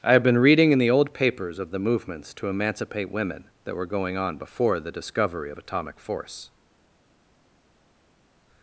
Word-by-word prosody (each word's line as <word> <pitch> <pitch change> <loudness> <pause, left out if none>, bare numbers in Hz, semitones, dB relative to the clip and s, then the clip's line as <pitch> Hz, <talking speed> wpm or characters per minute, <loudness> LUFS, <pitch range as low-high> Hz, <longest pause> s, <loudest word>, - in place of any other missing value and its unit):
I 120 - +5
have 125 -1 +8
been 125 -1 +5
reading 155 +4 +8
in 140 - +5
the 120 -2 +4
old 145 +3 +4
papers 110 -9 -1
of 95 - -7
the 95 - -6
movements 95 -6 -3
to - - -7
emancipate 100 0 -4
women 100 -4 -6
that - - -7
were 90 - -5
going 95 0 -4
on 95 -1 -4
before - - -1
the - - -10
discovery 70 - -4
of 75 - -13
atomic - - -8
force. - - -9
105 Hz, 165 wpm, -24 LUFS, 95-125 Hz, -, have